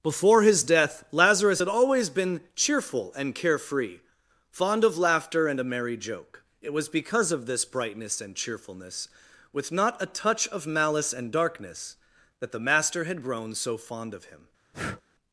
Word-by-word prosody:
Before 190 +8 +6
his 210 -7 +7
death 155 -1 +3
Lazarus 195 +4 +6
had 180 +2 0
always 245 0 +3
been 185 -2 -2
cheerful 290 -3 0
and 140 -2 -5
carefree, 140 - -2 0.5
fond 210 +5 +1
of 220 - +3
laughter 165 -2 +2
and 140 -2 -3
a 130 - -2
merry 120 -1 -4
joke. 110 - -11 0.2
It - - -9
was 155 0 -3
because 170 +5 0
of 130 -7 -4
this 125 -2 0
brightness 110 -4 -5
and 95 -1 -14
cheerfulness, 90 +1 -8 0.4
with 140 +3 -6
not 210 +6 +1
a 190 - -3
touch 220 +1 0
of 200 -7 -8
malice 155 -1 +1
and 120 -2 -10
darkness, 160 - -4 0.4
that - - -9
the - - -8
Master 155 +6 +2
had 175 -5 -7
grown 115 -4 -7
so 115 - -3
fond 115 -1 -11
of - - -16
him. - - -26
155 Hz, 165 wpm, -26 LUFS, 125-185 Hz, 0.5 s, his